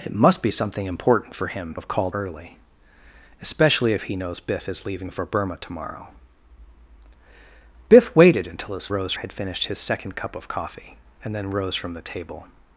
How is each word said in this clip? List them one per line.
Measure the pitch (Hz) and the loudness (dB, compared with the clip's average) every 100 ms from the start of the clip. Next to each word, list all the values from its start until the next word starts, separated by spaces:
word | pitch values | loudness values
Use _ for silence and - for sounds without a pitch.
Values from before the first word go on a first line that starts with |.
"It | - | -6
must | 104 143 185 | 4 6 6
be | - | 0
something | - 107 107 98 | 0 -2 -4 -6
important | 87 - 117 - | 0 2 2 0
for | - 92 | -8 -6
him | - 82 | -6 -8
have | 80 - | -10 -4
called | - 92 | -2 -2
early. | 101 98 80 85 - _ _ - - - - - - | -4 -6 -10 -16 -20 _ _ -20 -20 -20 -20 -20 -10
Especially | - - 156 - 120 | -10 2 4 4 2
if | 101 | 2
he | - 95 | -2 -4
knows | 90 87 | -4 -6
Biff | - 95 - | -4 -4 -4
is | 90 104 | -6 -6
leaving | 92 92 | -6 -8
for | 92 90 | -6 -2
Burma | 107 95 87 | 0 0 -4
tomorrow." | - 87 76 76 - - - _ - - - - - - - - - - - - - - - | -10 -8 -8 -12 -16 -20 -20 _ -20 -20 -20 -20 -20 -20 -20 -20 -20 -20 -20 -20 -20 -20 8
Biff | 233 - 160 | 8 10 8
waited | 175 113 87 | 8 8 -2
until | 85 - 95 | -10 -8 -8
his | - | -4
rose | 101 92 - | -4 -2 -4
had | 101 | -6
finished | - 98 90 - | -6 -6 -4 -4
his | 98 | -4
second | - 110 98 - | -2 -4 -4 -8
cup | - 87 | -8 -10
of | - | -8
coffee, | - 82 - - - - - | -6 -6 -10 -20 -20 -20 -12
and | 110 | -8
then | 107 98 | -6 -2
rose | 98 95 87 | -2 -2 -4
from | 87 | -4
the | 85 | -8
table. | - 92 80 80 - - - | -8 -10 -10 -14 -16 -20 -20